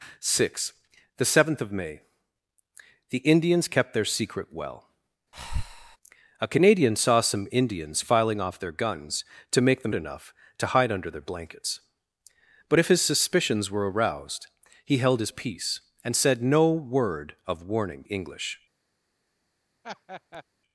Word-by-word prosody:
Six, - - +1 0.4
THE - - 0
SEVENTH 155 -3 +4
OF 100 - -6
MAY 90 -7 -8 1.1
The 125 - -3
Indians 165 +4 +4
kept 125 -1 0
their 110 -3 0
secret - - -3
well. - - -11 1.5
A - - -2
Canadian 175 - +5
saw 115 +1 +5
some 100 -4 0
Indians 95 -12 -1
filing 110 -3 +2
off 90 -1 -6
their 90 -3 -7
guns 80 -5 -4 0.3
to 130 - +4
make 130 +1 +3
them 110 - -4
enough - - -8 0.2
to - - -2
hide 130 -3 +3
under 95 -4 -5
their - - -13
blankets. 85 -2 -7 0.9
But 150 - +5
if 165 - +2
his 180 -2 +5
suspicions 145 - +2
were 100 -1 -2
aroused 75 -10 -3 0.4
he 140 - +1
held 130 -1 +2
his 105 - -3
peace - - -5 0.2
and 120 0 -2
said 130 0 +3
no 155 +5 +4
word 125 - -3
of 90 -3 -6
warning 95 -8 -5
English. 95 -5 -7
115 Hz, 135 wpm, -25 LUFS, 95-135 Hz, 1.5 s, Canadian